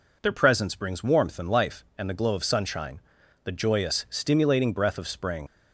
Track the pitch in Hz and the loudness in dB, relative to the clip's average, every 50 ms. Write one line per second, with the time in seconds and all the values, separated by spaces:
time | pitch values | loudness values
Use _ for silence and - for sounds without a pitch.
0 | _ _ _ _ - 214 202 - - 135 123 - 107 92 - - 101 92 92 - | _ _ _ _ -2 -2 2 6 6 6 6 6 0 -4 -4 -6 -6 -6 -6 -4
1 | - 120 156 160 113 82 - - 87 87 104 120 107 76 - - _ _ _ - | 0 2 4 4 4 2 -2 -8 -4 2 2 2 2 0 -4 -14 _ _ _ -8
2 | 101 95 95 87 113 113 104 92 - - - 107 98 - - 82 78 67 65 - | -6 -6 -4 -2 0 0 0 -2 -2 0 0 0 -2 -4 -6 -8 -8 -8 -10 -16
3 | _ _ _ _ _ _ _ _ _ - 90 85 - 110 110 104 95 80 - - | _ _ _ _ _ _ _ _ _ -10 -6 -2 0 2 2 2 0 0 -4 -4
4 | - _ - - - - 151 156 156 147 139 131 131 120 92 95 101 104 - - | -6 _ -10 -6 0 2 2 4 4 4 4 2 2 0 0 2 0 0 0 -2
5 | 87 - - - - 90 87 80 73 - _ _ _ _ | -8 -8 -8 -6 -6 -6 -6 -6 -10 -14 _ _ _ _